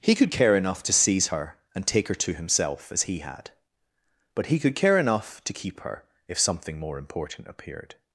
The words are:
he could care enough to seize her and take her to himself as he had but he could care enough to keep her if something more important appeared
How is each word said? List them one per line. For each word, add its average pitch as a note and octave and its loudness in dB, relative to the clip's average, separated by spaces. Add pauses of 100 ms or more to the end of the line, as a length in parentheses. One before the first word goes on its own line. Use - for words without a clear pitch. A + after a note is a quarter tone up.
he A3 4
could - 4
care A2 6
enough F#2 0
to G#2+ -2
seize F#2+ 2
her D2+ -6 (180)
and F#2+ -4
take G#2+ 2
her F#2+ -2
to F2 -4
himself E2 -4
as - -2
he F2+ -4
had D2 -14 (840)
but - -2
he D#3 2
could C#3 0
care G3 4
enough A2+ -2
to - -8
keep - -8
her - -10 (240)
if F2+ -6
something E2 -2
more D#2 -8
important - -10
appeared - -16 (180)